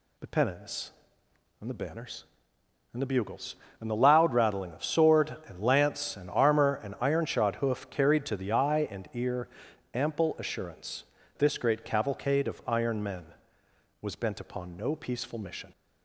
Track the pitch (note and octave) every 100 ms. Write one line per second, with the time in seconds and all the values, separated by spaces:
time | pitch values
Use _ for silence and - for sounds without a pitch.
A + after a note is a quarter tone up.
0 | _ _ - D#3 A#2+ F2+ G2+ - - _
1 | _ _ _ _ _ _ A2+ G#2+ F2+ F2+
2 | A#2+ - - _ _ _ _ _ _ A#2+
3 | C3 C3 G2+ F#2+ - - - _ A2 A2
4 | C3+ D#3 E3 A#2+ A2 G2 F2+ D#2+ - -
5 | D#3+ D#3 C#3+ B2 - F2+ A2 C#3 D3 -
6 | - G2+ F2+ A2 C#3+ D3 C#3 C#3 G2+ -
7 | C3 D#3+ D#3+ - G#2 - C3+ B2+ - -
8 | C#3 D3+ - F#2+ F#2+ A2+ C#3+ D3+ D3+ G2
9 | F#2+ A#2+ B2 B2 A#2+ - - - _ A#2+
10 | D3 D#3 D#3+ - - - F2+ D#2+ - -
11 | - _ _ - D3+ - A#2 A2 - G#2+
12 | B2 C3 C#3 C#3 C3+ - - A#2 A#2 A2
13 | G#2 F#2 D#2 - _ _ _ _ _ _
14 | G#2+ - A2+ G2+ - G2 F2+ F2 A#2 D#3
15 | - A#2+ - A#2 F#2 - - _ _ _